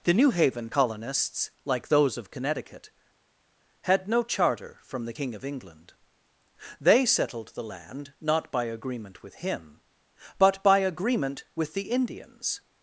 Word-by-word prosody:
The 175 - +5
New 270 +5 +6
Haven 125 - +1
colonists, 120 0 0
like 130 -3 -2
those 145 -4 +4
of 115 -5 -10
Connecticut, 140 +3 -5 0.9
had 190 +1 +2
no 235 +2 +2
charter 475 - 0
from 130 -3 -6
the 115 - -6
King 125 0 -5
of 120 +6 -10
England. 90 - -10 0.9
They 255 +2 +7
settled 120 - +1
the - - -6
land 110 - -11
not 155 0 0
by 120 -3 0
agreement 115 -4 -8
with - - -16
him, 75 -2 -6 0.6
but 195 0 +5
by 195 -1 +7
agreement 185 - -1
with 160 -2 -2
the 195 +3 -5
Indians. 250 0 -2
140 Hz, 145 wpm, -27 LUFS, 120-195 Hz, 0.9 s, They